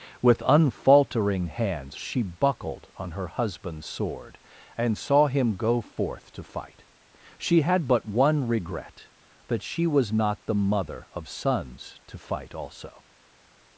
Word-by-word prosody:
With 120 -2 +5
unfaltering 135 - +5
hands 85 - -4
she 125 - -3
buckled 110 +8 -2
on 90 -1 -7
her 90 +2 -6
husband's 90 -7 -5
sword, - - -7 0.4
and 115 -2 0
saw 145 +1 +4
him 130 -6 +1
go 115 +5 +1
forth 110 - -6
to - - -12
fight. - - -12 0.5
She 170 -1 +4
had 180 -1 +1
but 120 -3 +2
one 135 +5 +3
regret, 95 -8 -5 0.4
that - - -2
she 170 - -2
was 140 -9 +2
not 110 -1 0
the 110 - 0
mother 100 -4 -1
of - - -9
sons 60 - -4
to - - -13
fight - - -8
also. - - -12
115 Hz, 140 wpm, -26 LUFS, 95-135 Hz, 0.5 s, With